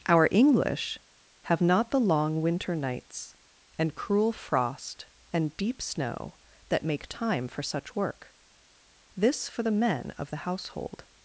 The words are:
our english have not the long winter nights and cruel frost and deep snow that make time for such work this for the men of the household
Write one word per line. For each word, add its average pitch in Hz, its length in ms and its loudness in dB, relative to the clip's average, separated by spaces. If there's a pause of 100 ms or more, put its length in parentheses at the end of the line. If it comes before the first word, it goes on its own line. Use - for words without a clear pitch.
our 165 240 6
english - 640 4 (460)
have 170 200 2
not 180 300 4
the 269 80 2
long 156 420 2
winter 170 340 -2
nights - 600 -8 (420)
and 160 180 0
cruel 208 360 0
frost - 760 -4 (260)
and 160 260 0
deep 220 240 -4
snow - 540 -6 (340)
that - 140 0
make 151 240 -4
time 156 400 -4
for - 140 -8
such - 340 -8
work - 400 -6 (840)
this 247 300 0
for 226 140 -6
the 220 80 0
men 208 460 0
of 151 140 -6
the 156 160 -6
household - 600 -8 (180)